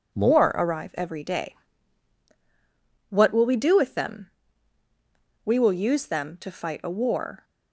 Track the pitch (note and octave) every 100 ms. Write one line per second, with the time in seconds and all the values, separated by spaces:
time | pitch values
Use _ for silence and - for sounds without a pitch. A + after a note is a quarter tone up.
0 | _ G#2 D3 D#4 G3 - E3+ D#3+ E3+ -
1 | F3 D#3+ D3 F3+ - _ _ _ _ _
2 | _ _ _ _ _ _ _ _ _ _
3 | _ G3 G#3+ A3+ A#3 B3 C#4+ F#4+ B3+ -
4 | C3+ - G3+ _ _ _ _ _ _ _
5 | _ _ _ _ - B3 A#3 F3+ G#3+ C#4+
6 | - D#3 D3 F3 G3 - E3+ D3+ - F#3+
7 | B3 F3+ - F#3+ _ _ _